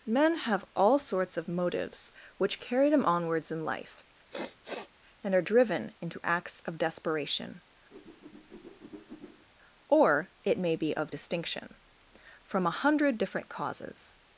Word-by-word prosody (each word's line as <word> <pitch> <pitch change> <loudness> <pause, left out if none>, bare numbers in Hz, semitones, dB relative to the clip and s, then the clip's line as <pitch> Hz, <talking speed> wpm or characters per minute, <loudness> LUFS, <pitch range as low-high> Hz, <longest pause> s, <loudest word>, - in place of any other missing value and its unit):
Men 295 +9 +4
have 225 - -1
all 205 +9 +6
sorts 190 -11 -1
of 170 - -4
motives 175 0 -1 0.3
which - - +1
carry 265 +3 +3
them 295 -5 +4
onwards 165 -2 +1
in 160 0 -5
life, - - -7 1.2
and 200 -2 -3
are 185 -1 +5
driven 205 0 +3
into 170 +3 -8
acts 170 +1 -1
of 175 -4 -9
desperation, 160 -2 -2 2.3
or 290 0 +6
it - - +2
may 170 -3 +1
be 155 -1 -2
of 155 -1 -4
distinction, 165 +3 -3 0.7
from 195 -3 -1
a 170 - +1
hundred 285 -4 +3
different 195 - -3
causes. - - -7
185 Hz, 125 wpm, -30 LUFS, 165-250 Hz, 2.3 s, all